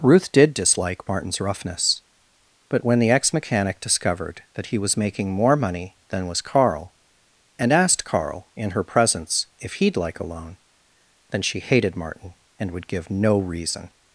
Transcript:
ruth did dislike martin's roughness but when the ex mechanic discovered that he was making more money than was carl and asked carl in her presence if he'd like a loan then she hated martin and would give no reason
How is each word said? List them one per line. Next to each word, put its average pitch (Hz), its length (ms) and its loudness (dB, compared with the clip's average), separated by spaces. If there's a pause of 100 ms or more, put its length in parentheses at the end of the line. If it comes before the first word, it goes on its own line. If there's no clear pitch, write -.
ruth 165 300 6
did 147 240 6
dislike 92 520 0
martin's 92 320 -4
roughness - 600 -2 (680)
but 127 140 0
when 120 140 4
the 117 140 4
ex 135 220 4
mechanic 101 460 -2
discovered 87 640 -4 (140)
that 101 120 -8
he 113 120 -2
was 98 180 -2
making 104 340 -2
more 113 240 4
money 92 400 -4 (120)
than 92 220 -4
was 85 120 -6
carl 92 540 0 (640)
and 123 140 2
asked 180 320 2
carl 85 500 -4
in 107 160 -4
her 95 140 -2
presence - 600 0 (120)
if - 160 -12
he'd 196 220 0
like 85 240 -4
a - 40 -6
loan 82 340 -12 (720)
then 104 100 -4
she 95 200 -6
hated 104 360 0
martin 87 380 -12 (260)
and 95 120 -4
would 87 160 -10
give 85 220 -8
no 101 280 2
reason 90 520 -6 (240)